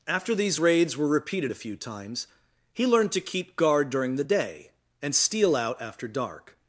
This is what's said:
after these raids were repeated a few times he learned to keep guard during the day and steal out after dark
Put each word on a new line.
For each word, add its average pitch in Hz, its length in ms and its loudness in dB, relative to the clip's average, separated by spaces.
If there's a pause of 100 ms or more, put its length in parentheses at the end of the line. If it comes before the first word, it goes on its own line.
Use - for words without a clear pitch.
after 185 260 0
these 196 260 0
raids 170 380 4
were 147 120 0
repeated 147 440 0
a 107 60 -6
few 107 200 -10
times 104 520 -10 (460)
he 240 120 0
learned 233 280 4
to 190 80 -2
keep - 360 -8
guard 147 320 4
during 131 260 -2
the 143 100 -2
day 127 480 -2 (300)
and 143 140 -4
steal 202 400 2
out 120 260 -2
after 113 280 -10
dark 107 480 -8 (120)